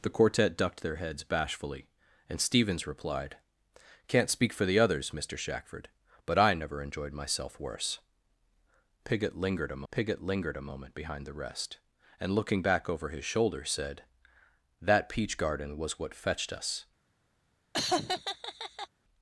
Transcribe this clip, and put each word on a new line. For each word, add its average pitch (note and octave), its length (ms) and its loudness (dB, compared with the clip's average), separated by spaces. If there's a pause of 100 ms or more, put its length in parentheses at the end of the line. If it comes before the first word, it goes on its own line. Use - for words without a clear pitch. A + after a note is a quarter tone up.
The - 80 -2
quartet G#2+ 480 6
ducked F#2 240 0
their E2 140 -2
heads D#2+ 280 -6
bashfully, D2+ 640 -2 (420)
and E2+ 120 -2
Stevens G2+ 460 4
replied, C#2 500 -4 (720)
"Can't A#2+ 220 6
speak - 220 2
for - 140 2
the F#2+ 140 6
others, F2 340 4
Mister D2+ 240 -6
Shackford, - 520 -8 (360)
but F2 140 4
I G#2 140 8
never D2 280 -4
enjoyed C#2+ 320 -6
myself - 460 -4
worse." C2 400 -4 (1040)
Piggott G#2 340 -2
lingered F2 340 0
a C#2 180 -8
piggott G#2+ 340 -2
lingered F2 340 -2
a C#2 140 -8
moment C2+ 240 -12
behind D2+ 320 -8
the D2 80 -12
rest, - 440 -10 (420)
and F#2 160 0
looking G#2 260 2
back F2+ 260 2
over D#2 220 -4
his D2 160 -8
shoulder F2+ 380 0
said, C#2+ 400 -6 (760)
"That G#2 300 4
peach - 280 -2
garden D2 400 -2
was D#2 200 -6
what - 160 -6
fetched - 380 -2
us!" - 340 -8 (2250)